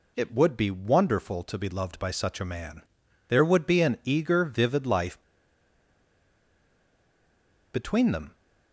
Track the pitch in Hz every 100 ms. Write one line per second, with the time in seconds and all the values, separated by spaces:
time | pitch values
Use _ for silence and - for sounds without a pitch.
0 | _ - 120 113 165 120 104 92 98 147
1 | 190 101 - 90 - 101 98 90 92 -
2 | 95 - 92 - 92 87 82 82 _ _
3 | _ _ _ 123 160 180 160 175 160 113
4 | 127 147 156 175 170 117 120 143 131 95
5 | 87 - _ _ _ _ _ _ _ _
6 | _ _ _ _ _ _ _ _ _ _
7 | _ _ _ _ _ _ _ 127 - 220
8 | 240 87 76 _ _ _ _